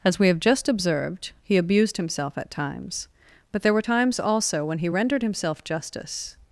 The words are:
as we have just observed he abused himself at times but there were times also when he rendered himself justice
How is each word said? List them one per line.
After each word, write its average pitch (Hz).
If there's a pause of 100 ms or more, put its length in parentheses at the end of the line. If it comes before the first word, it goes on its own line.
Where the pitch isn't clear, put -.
as 185
we 190
have 170
just 247
observed 175 (120)
he 202
abused 202
himself 147
at -
times - (420)
but 208
there 214
were 214
times 240
also 214
when 160
he 170
rendered 226
himself 180
justice - (160)